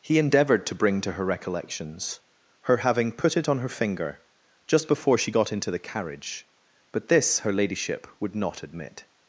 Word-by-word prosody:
He 155 0 +2
endeavoured 145 -2 +5
to - - -3
bring 100 -2 +2
to - - -3
her 95 - -4
recollections 85 -3 -5 0.5
her 125 - +5
having 120 -1 +2
put 160 +8 +1
it 160 -3 +1
on 140 -2 +2
her 130 +1 -4
finger 95 -12 -4 0.5
just 155 0 +3
before 145 -4 +4
she - - 0
got 110 -2 +2
into 105 -2 -3
the - - -3
carriage; - - -8 0.4
but - - -4
this - - +5
her 105 - -1
ladyship 100 0 -2
would 105 0 -5
not 105 -2 -4
admit. 80 -4 -13
115 Hz, 180 wpm, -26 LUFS, 95-145 Hz, 0.5 s, endeavoured